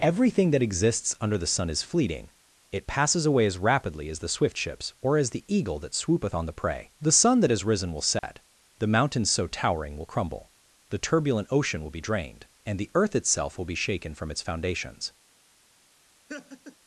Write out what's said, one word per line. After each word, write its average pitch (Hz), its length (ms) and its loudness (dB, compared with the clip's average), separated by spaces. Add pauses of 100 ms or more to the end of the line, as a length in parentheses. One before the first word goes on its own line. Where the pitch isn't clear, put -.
Everything 190 480 4
that 139 140 4
exists 107 580 2
under 107 160 2
the 85 80 -2
sun 87 240 0
is 78 140 -2
fleeting; 82 480 -2 (400)
it 98 160 -6
passes 147 400 0
away 131 180 6
as 92 140 0
rapidly 90 500 0
as 78 80 -8
the - 180 -4
swift 139 220 0
ships - 420 -8
or 135 160 0
as 143 140 2
the - 180 -8
eagle 123 300 -2
that - 160 -10
swoopeth 160 420 0
on 82 120 -2
the 80 140 -8
prey. 76 320 -4 (100)
The 151 180 4
sun 247 220 6
that 147 100 4
has 98 140 2
risen 95 260 0
will 78 220 -2
set, - 260 -6 (400)
the 110 80 0
mountains 113 420 2
so - 180 0
towering 78 500 -4
will 78 80 -8
crumble, - 460 -6 (380)
the 101 100 -4
turbulent 143 520 0
ocean 135 320 0
will 78 80 -10
be 80 160 -10
drained, 78 400 -6 (180)
and 101 140 -4
the 104 160 -4
earth 208 180 2
itself - 460 -2
will 92 60 -6
be 85 180 -4
shaken 87 320 -6
from 80 160 -8
its 73 100 -6
foundations. 82 680 -6 (1800)